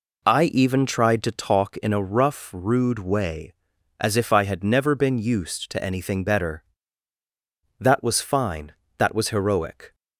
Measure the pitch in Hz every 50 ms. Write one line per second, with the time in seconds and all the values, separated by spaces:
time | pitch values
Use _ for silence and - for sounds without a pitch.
0 | _ _ _ _ _ 104 117 139 170 - - 131 131 127 131 135 135 - - -
1 | 117 113 113 110 - 117 - - - - 107 98 98 - - - - 107 104 101
2 | 98 92 101 120 131 147 143 - - - - 90 87 104 120 127 127 123 120 110
3 | 92 90 98 107 101 85 80 80 78 82 _ _ _ _ _ _ _ _ _ -
4 | - 110 101 120 113 - 110 104 101 98 98 85 98 104 117 135 135 147 147 -
5 | 139 135 131 120 104 120 123 101 85 - - - - - - - - 95 92 92
6 | - - 101 95 92 101 104 104 90 82 78 78 _ _ _ _ _ _ _ _
7 | _ _ _ _ _ _ _ _ _ _ _ _ _ _ _ _ 101 123 139 -
8 | - 120 - - - - - 139 127 101 82 78 76 73 _ _ _ _ _ -
9 | 110 92 - 107 110 - 113 104 95 104 101 90 82 85 - _ - - _ _
10 | _ _ _